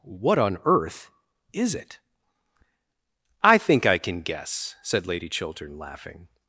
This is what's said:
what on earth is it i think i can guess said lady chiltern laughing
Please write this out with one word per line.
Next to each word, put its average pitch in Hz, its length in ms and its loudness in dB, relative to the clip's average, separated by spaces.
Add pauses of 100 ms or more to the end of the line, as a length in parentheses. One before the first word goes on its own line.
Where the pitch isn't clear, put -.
what 113 380 0
on 98 260 2
earth 85 460 0 (420)
is 208 220 -2
it - 240 -14 (1400)
i 220 140 8
think 156 280 4
i 95 120 6
can 87 240 -4
guess - 600 -8
said 92 240 -2
lady 85 220 -6
chiltern 78 500 -10
laughing 80 500 -16 (200)